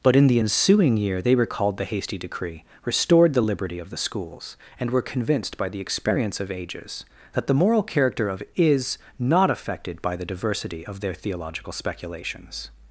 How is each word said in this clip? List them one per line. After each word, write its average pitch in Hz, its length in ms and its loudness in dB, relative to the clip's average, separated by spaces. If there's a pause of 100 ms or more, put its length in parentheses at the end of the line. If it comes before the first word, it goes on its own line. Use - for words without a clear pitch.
But 127 120 6
in 139 120 8
the 123 120 4
ensuing 127 600 4
year 98 240 0
they 123 140 4
recalled 104 420 0
the 101 80 -4
hasty 98 320 -6
decree, 85 460 -8 (220)
restored 165 480 4
the 127 80 4
liberty 92 400 0
of 87 100 -12
the - 80 -10
schools, - 580 -8 (240)
and 120 120 -2
were 127 100 2
convinced 123 560 -2
by 95 120 -2
the 98 100 -6
experience 107 600 -2
of 98 120 -4
ages, - 520 -10 (300)
that - 140 0
the 139 60 2
moral 202 300 4
character 127 460 0
of 95 140 -6 (120)
is 147 440 2 (180)
not 156 320 4
affected 87 520 -6
by 90 140 -2
the 87 100 -6
diversity 92 600 -4
of 98 160 -10
their 98 140 -4
theological 87 580 -8
speculations. - 960 -10 (200)